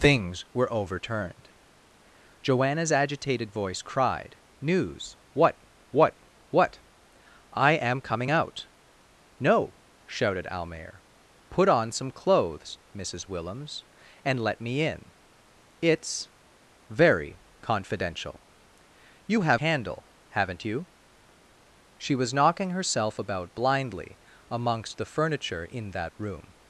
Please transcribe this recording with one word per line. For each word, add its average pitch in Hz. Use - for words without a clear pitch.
Things 110
were 123
overturned. 95
Joanna's 139
agitated 139
voice 95
cried -
"News! 139
What 151
what? 143
What? 185
I 135
am 131
coming 123
out." -
"No," 170
shouted 98
Almayer. 85
"Put 190
on 117
some 131
clothes, 113
Missus 92
Willems, 95
and 131
let 107
me 127
in. -
It's... -
very 107
confidential. 95
You 208
have 131
candle, 139
haven't 95
you?" 120
She -
was 123
knocking 170
herself 131
about 95
blindly 127
amongst 117
the 107
furniture 139
in 110
that 85
room. 101